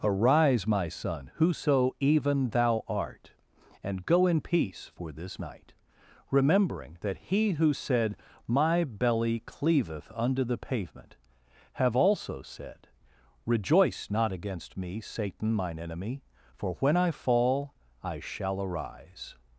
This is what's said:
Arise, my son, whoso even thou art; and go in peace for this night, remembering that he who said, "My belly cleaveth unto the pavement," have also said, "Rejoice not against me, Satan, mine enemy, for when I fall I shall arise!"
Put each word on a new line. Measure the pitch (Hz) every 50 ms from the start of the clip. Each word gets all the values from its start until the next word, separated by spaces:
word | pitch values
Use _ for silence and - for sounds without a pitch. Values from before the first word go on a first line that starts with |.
| -
Arise, | 107 98 98 110 123 143 160 160 143 131 113 87
my | 110 107 98 90 82
son, | - - - 101 85 73 69 67 -
whoso | - 160 180 170 - - 151 139 131 127 131 - _
even | 139 139 156 151 123 143 143 139 135 117
thou | - 120 120 120 113 110 -
art; | - 107 101 82 67 62 - - - _ _ _ _ _ _ _ - - - -
and | 101 98 92 90
go | - 165 180 185
in | 180 170 156
peace | - - - 175 135 - - - - - _
for | - 85 80
this | 76 80 85 92 -
night, | - 87 73 - - _ - - _ _ _ _ _ - - - - _ _
remembering | 135 135 131 143 170 208 202 139 98 76 65 69 85 -
that | - 104 95
he | - - - 185 214 220 214
who | 170 143 165 151 147
said, | - - - 131 117 113 107 104 - - - - - _
"My | - 117 139 151 160 170 175 170
belly | 139 110 98 123 123 117 113 117 117 113 113
cleaveth | _ - - - 139 165 170 143 110 80 80 78 - - -
unto | 113 117 127 131 131 127
the | 117 120
pavement," | 117 - - 135 113 95 82 _ - - - - _ _ _ _ _ _ _ _ - - _ _
have | - 131 127 110
also | 123 151 196 208 - - - 82 67
said, | 67 - - - 73 65 - - - _ _ _ _ _ _ _ _ - _ _ _
"Rejoice | 117 120 110 98 - 151 190 185 123 - - - -
not | 101 110 113 104
against | 95 87 90 101 92 87 - - -
me, | 95 92 87 92 113
Satan, | - - - - 104 101 - _ 110 110 113
mine | 104 92 87 82
enemy, | 80 85 82 82 85 95 110 131 139 _ _ _ _ _ - -
for | - - 95 85
when | - 135 139 160
I | 175 180 175
fall | 156 - - 131 120 120 120 127 131 139 143 143 _ _ _ _ _ _
I | - 90 82 78
shall | - - - - 98 95 98 95
arise!" | 98 95 87 80 71 60 57 60 69 85 - - - - - - _ _ _